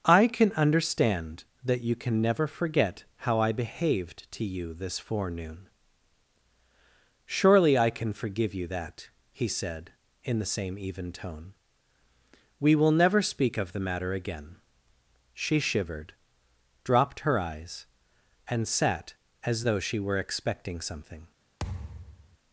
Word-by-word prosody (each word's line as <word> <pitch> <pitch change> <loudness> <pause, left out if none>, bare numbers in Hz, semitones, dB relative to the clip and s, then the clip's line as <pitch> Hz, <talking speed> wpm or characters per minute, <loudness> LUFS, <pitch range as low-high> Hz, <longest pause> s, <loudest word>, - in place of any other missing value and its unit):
"I 180 +7 +9
can 230 -3 +3
understand 150 - +2 0.2
that 125 -1 0
you 120 0 -1
can 115 -1 -1
never 115 +7 +1
forget 155 - 0
how 115 -2 0
I 110 0 +3
behaved 110 - -3
to - - -6
you 90 -5 -6
this 90 +2 -4
forenoon." 85 -4 -6 1.6
"Surely 190 -8 +7
I 115 -1 +4
can 115 -1 -4
forgive 105 +1 -3
you 95 -2 -5
that," 85 -2 -8 0.2
he - - -3
said 80 -1 -4 0.3
in 120 -3 -1
the 105 - -3
same 95 -1 -2
even 95 -2 -7
tone. 85 0 -12 1.1
"We 150 +2 +6
will 155 0 +5
never 180 +6 +6
speak 135 - 0
of 95 -4 -3
the 105 - -5
matter 90 -1 -3
again." 90 -3 -8 0.8
She 155 - +1
shivered, 85 - -3 0.7
dropped 125 +2 +3
her 145 -4 +2
eyes, 85 -2 -7 0.6
and 115 -2 -2
sat - - +1 0.3
as 120 0 -1
though 110 -5 +1
she 110 +3 -2
were 100 0 -1
expecting 90 -2 -4
something. 80 0 -9
105 Hz, 130 wpm, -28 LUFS, 90-130 Hz, 1.6 s, I